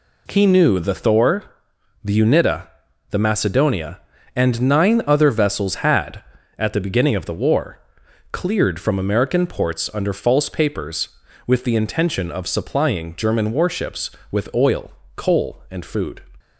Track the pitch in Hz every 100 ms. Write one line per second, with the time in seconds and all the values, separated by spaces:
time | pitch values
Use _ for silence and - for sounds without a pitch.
0 | _ _ - 202 202 185 160 92 87 95
1 | 113 110 123 202 - _ _ _ _ _
2 | 104 107 110 156 107 80 - _ _ _
3 | _ 101 107 107 104 113 147 95 78 87
4 | _ _ _ - 127 117 127 147 190 233
5 | 143 147 147 113 101 - 98 - 151 123
6 | 71 - - - _ - 107 107 95 117
7 | 143 101 82 85 135 120 73 - _ _
8 | _ _ _ - 180 220 110 82 - 98
9 | 98 107 135 180 175 - 85 82 - 107
10 | 98 95 120 131 - - 151 98 76 82
11 | - - _ - - 123 127 113 107 -
12 | 170 - 85 80 92 - - 139 151 92
13 | 82 80 110 113 107 120 175 - 73 -
14 | - - - 104 - 117 135 90 - -
15 | - - - 165 67 - - 92 - 110
16 | 82 62 - - _